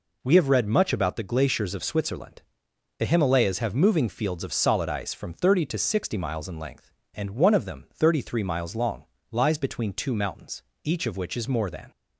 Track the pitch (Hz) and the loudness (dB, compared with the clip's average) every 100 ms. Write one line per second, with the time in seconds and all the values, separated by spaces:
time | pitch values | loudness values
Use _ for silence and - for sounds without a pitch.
0 | _ _ 127 175 139 131 104 127 190 104 | _ _ 4 4 6 4 4 2 2 2
1 | 92 - 98 120 139 - 98 95 - 160 | 0 0 -2 0 0 0 -4 -4 -2 -4
2 | 156 80 - - _ _ _ _ _ _ | -2 -8 -10 -18 _ _ _ _ _ _
3 | 104 170 139 131 104 92 113 107 196 180 | 0 4 4 4 4 0 -2 2 4 4
4 | 113 - 101 87 90 - 135 104 82 71 | 0 -2 -4 -2 -4 0 0 2 0 -4
5 | 60 - 90 - 180 196 151 - - 208 | -6 -8 -10 0 2 2 0 -4 -2 -4
6 | - 101 78 80 82 80 76 - _ _ | -2 -4 -4 -4 -6 -8 -8 -10 _ _
7 | _ - 101 110 180 214 98 69 - _ | _ -8 -6 2 4 4 -2 -10 -14 _
8 | 160 160 - 120 95 85 85 110 117 64 | 2 2 -2 -2 0 -2 -4 -2 -4 -4
9 | - _ _ 113 139 156 135 - 110 - | -14 _ _ 0 2 2 -4 -2 -4 -4
10 | - 110 101 - - - _ _ 147 170 | -2 -2 -2 -6 -14 -16 _ _ -4 -2
11 | 120 95 87 120 117 123 98 - - _ | -2 -4 -4 -4 -2 -2 -2 -6 -14 _
12 | _ | _